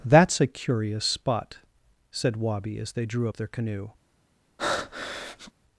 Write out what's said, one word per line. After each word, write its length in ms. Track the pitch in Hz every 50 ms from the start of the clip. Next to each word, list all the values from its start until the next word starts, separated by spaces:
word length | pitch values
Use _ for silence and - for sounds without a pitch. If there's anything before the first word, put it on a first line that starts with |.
| -
"That's 380 | 113 139 156 180 - - -
a 60 | 151
curious 580 | 123 _ - - - 127 110 107 104 104 107 -
spot!" 540 | - - - _ 135 120 104 - _ - - - _ _ _ _ _ _ _ _ _
said 260 | - - - 131 110
Wabi 440 | 110 113 113 107 101 98 107 104 107
as 140 | 110 - -
they 120 | 120 117
drew 240 | 110 113 120 120
up 100 | 110 -
their 120 | - 110 -
canoe. 420 | - - 117 110 104 98 101 110 - _ _ _ _ _ _ _ _ _ _ _ _ - - - - - - - - - - - - - - - - - - - _ _ _ _ _